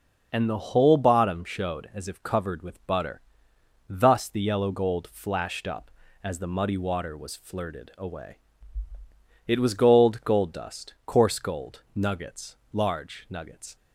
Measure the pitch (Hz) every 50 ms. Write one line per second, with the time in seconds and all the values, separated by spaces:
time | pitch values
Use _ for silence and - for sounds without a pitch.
0 | _ _ _ _ _ _ - 117 117 110 110 104 - - - 123 131 151 156 147
1 | 127 123 120 120 113 101 85 85 87 - - - 98 87 80 69 - - - 104
2 | 87 98 92 _ _ - 113 110 92 98 90 78 82 90 - _ _ - 95 92
3 | 85 71 - - _ _ _ _ _ _ _ _ _ _ _ _ _ - 101 92
4 | 120 131 127 110 - - - 107 98 104 104 101 98 98 95 95 98 92 90 87
5 | 85 - - - - 104 95 92 87 85 - - - 98 73 57 - - - _
6 | - - _ _ - 98 90 80 90 87 90 95 101 101 98 92 90 92 90 87
7 | 85 82 76 73 71 71 - - _ - - 92 87 85 78 67 - - - -
8 | 95 90 85 76 60 50 - _ _ _ _ _ - - - - - - - -
9 | - - - _ _ _ _ _ _ - 117 123 123 120 104 95 123 120 120 120
10 | 120 117 113 113 _ - 107 104 95 82 - - - - - - - - _ _
11 | _ - - 123 113 98 - - - - 85 73 64 58 - - _ _ _ 98
12 | 98 101 98 82 78 - _ - - - - _ _ _ - 104 107 98 87 78
13 | 71 - - - - _ 90 85 78 - - _ - - - _ _ _